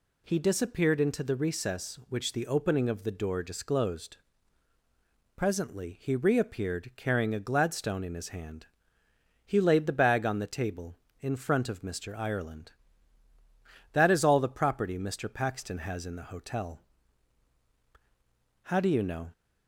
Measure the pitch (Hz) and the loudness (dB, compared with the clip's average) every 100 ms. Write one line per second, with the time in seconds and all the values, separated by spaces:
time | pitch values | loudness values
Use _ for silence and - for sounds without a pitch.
0 | _ _ - 170 180 185 240 - 160 151 | _ _ -2 0 2 2 -2 2 4 4
1 | 147 139 135 131 156 - - 90 - - | 2 0 -2 0 0 -2 -4 -4 -8 -14
2 | - 123 - 117 117 143 160 147 123 104 | -6 -4 -4 -4 0 0 2 2 2 0
3 | 107 95 98 92 87 - - 139 107 82 | -4 -2 -2 -2 -4 -10 -2 0 0 -4
4 | - - _ _ _ _ _ _ _ _ | -12 -20 _ _ _ _ _ _ _ _
5 | _ _ _ - 185 196 131 104 87 90 | _ _ _ -2 0 0 -4 -6 -10 -8
6 | - 131 170 240 - - 95 87 120 - | -4 2 4 2 0 -2 -2 -2 -6 -8
7 | 131 123 110 107 101 135 165 - 113 95 | 0 0 0 -2 -2 0 0 -2 -4 -4
8 | 92 85 - 92 80 78 - _ _ _ | -4 -8 -8 -10 -10 -14 -18 _ _ _
9 | _ _ _ _ _ 202 180 160 156 139 | _ _ _ _ _ 4 6 6 4 4
10 | 127 120 110 104 104 - 117 87 85 85 | 4 4 2 -2 -4 -2 -4 -4 -12 -16
11 | _ _ 135 135 - 139 123 98 95 - | _ _ -6 -4 2 2 2 -6 -8 -8
12 | - 107 110 104 80 78 80 _ _ _ | -10 -6 -4 -4 -4 -12 -18 _ _ _
13 | _ _ _ _ _ _ - - _ 147 | _ _ _ _ _ _ -20 -20 _ 4
14 | 170 175 156 143 127 - 147 - 98 90 | 6 6 6 6 4 0 0 0 -4 -2
15 | 98 - - - 131 131 - 90 87 90 | -6 -6 -8 -2 -4 -4 -8 -8 -6 -6
16 | 87 87 80 90 - 117 87 80 _ _ | -6 -10 -10 -12 -6 -6 -6 -10 _ _
17 | _ _ _ _ _ _ _ _ _ _ | _ _ _ _ _ _ _ _ _ _
18 | _ _ _ _ _ _ - 185 190 135 | _ _ _ _ _ _ -2 2 4 2
19 | 95 82 82 _ _ _ | 0 -4 -10 _ _ _